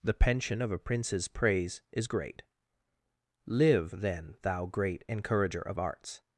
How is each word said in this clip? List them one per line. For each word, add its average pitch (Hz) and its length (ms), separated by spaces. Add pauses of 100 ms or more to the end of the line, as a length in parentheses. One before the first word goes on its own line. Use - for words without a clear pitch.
The 107 100
pension 123 480
of 117 100
a 90 80
prince's 117 480
praise 95 540 (100)
is 113 160
great. - 380 (1000)
Live, 110 560
then, 85 420
thou 90 220
great 95 440
encourager 101 520
of - 160
arts! - 440 (160)